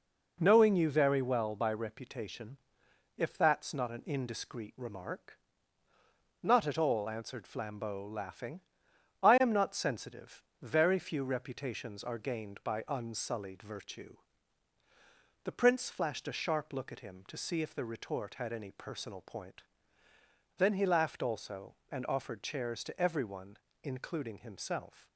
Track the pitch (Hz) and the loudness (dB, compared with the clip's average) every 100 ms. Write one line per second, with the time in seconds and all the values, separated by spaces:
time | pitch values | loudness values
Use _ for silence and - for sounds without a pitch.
0 | _ _ _ - 170 226 220 190 160 143 | _ _ _ 2 8 10 10 6 4 6
1 | 139 139 127 123 107 107 113 110 113 - | 6 4 2 2 0 0 0 0 -4 -8
2 | 127 131 104 - 110 139 _ _ _ _ | -10 -8 -8 -8 -12 -14 _ _ _ _
3 | _ - 175 - 165 147 - 139 120 117 | _ -4 -4 4 4 4 -2 -2 -2 -4
4 | - 139 123 - - 120 107 - 120 101 | -4 -2 -2 -6 -6 -8 -8 -8 -8 -8
5 | 92 175 - - _ _ _ _ _ _ | -8 -8 -10 -20 _ _ _ _ _ _
6 | _ _ _ _ 180 233 151 139 151 113 | _ _ _ _ 4 4 4 0 2 2
7 | 104 110 113 123 - 131 107 104 107 98 | 0 -4 -6 -12 -8 -8 -6 -6 -6 -6
8 | 101 107 95 - 120 170 _ _ _ _ | -6 -8 -8 -8 -10 -10 _ _ _ _
9 | _ _ 190 254 254 208 196 - 151 113 | _ _ 8 8 6 4 2 0 -2 -2
10 | - 107 - - _ _ 117 156 165 185 | -8 -14 -16 -20 _ _ 2 4 6 4
11 | - 147 131 127 - 123 139 107 117 101 | 0 -2 0 -2 -2 -6 -6 -4 -8 -8
12 | - 117 135 120 107 101 - 110 - 135 | -6 -4 -2 -4 -6 -6 -4 -4 -2 -4
13 | 117 110 - 113 98 95 104 104 - - | -4 -6 -4 -4 -4 -12 -10 -10 -10 -14
14 | 95 - _ _ _ _ _ _ _ _ | -14 -18 _ _ _ _ _ _ _ _
15 | - _ _ _ - - 240 254 - - | -20 _ _ _ -10 6 6 6 -6 -2
16 | 160 135 - - - 156 - 131 127 117 | -2 -2 -6 -4 0 -2 -2 -8 -8 -10
17 | 110 92 92 - - 160 156 - 117 113 | -12 -14 -14 -10 -4 -4 -4 -6 -6 -8
18 | - 143 104 - 120 113 101 - - 113 | -4 -4 -4 -6 -6 -6 -8 -10 -10 -8
19 | - 95 - 107 92 - _ _ _ _ | -10 -12 -10 -10 -10 -16 _ _ _ _
20 | _ _ _ _ _ - 190 196 190 170 | _ _ _ _ _ 2 2 4 4 4
21 | 160 - 131 110 - 98 101 - _ 135 | 2 0 -2 -2 -6 -10 -10 -18 _ -6
22 | 127 135 - 113 - 143 120 117 - - | -2 -2 -4 -10 -6 -4 -4 -6 -8 0
23 | 175 151 107 95 95 104 _ _ 139 127 | 0 2 -4 -6 -12 -18 _ _ -8 -8
24 | - 156 117 101 123 98 - 165 - - | -6 -6 -4 -8 -12 -12 -6 -6 -6 -20
25 | - | -20